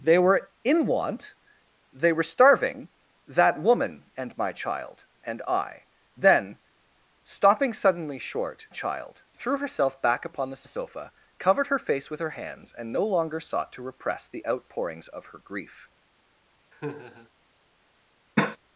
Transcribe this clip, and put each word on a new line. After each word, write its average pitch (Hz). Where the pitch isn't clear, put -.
they 160
were 180
in 302
want, 120
they 156
were 160
starving, 160
that 165
woman 120
and 127
my 104
child, -
and 113
I," 80
Then, 127
stopping 214
suddenly 170
short, 95
child -
threw 269
herself 147
back 123
upon 135
the 131
the -
sofa, 82
covered 202
her 277
face 139
with 151
her 160
hands, 76
and 113
no 165
longer 165
sought 80
to 127
repress -
the -
outpourings 98
of -
her 82
grief. -